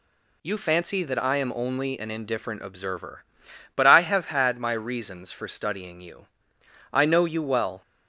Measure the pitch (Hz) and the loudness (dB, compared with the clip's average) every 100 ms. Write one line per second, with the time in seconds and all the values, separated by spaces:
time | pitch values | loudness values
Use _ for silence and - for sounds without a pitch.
0 | _ _ _ _ 160 - - 160 170 196 | _ _ _ _ -4 -2 2 2 2 -4
1 | 151 123 131 143 127 117 123 131 135 131 | -2 -2 0 0 0 -2 -2 -2 -4 -4
2 | 110 110 107 110 - 107 101 92 95 90 | -6 -6 -4 -4 -4 -8 -10 -6 -6 -6
3 | 87 - _ _ - - - - 135 156 | -8 -16 _ _ -20 -20 -8 4 8 8
4 | 175 196 - 147 127 120 120 113 110 123 | 8 -2 0 0 0 0 -2 -2 -4 -6
5 | 113 90 90 - 104 - 107 98 90 87 | -6 -12 -14 -10 -10 -6 -4 -4 -10 -12
6 | 90 67 - _ _ _ _ - - 135 | -14 -16 -20 _ _ _ _ -20 -2 2
7 | 151 165 175 160 147 127 98 95 _ _ | 4 4 2 -2 0 2 0 -4 _ _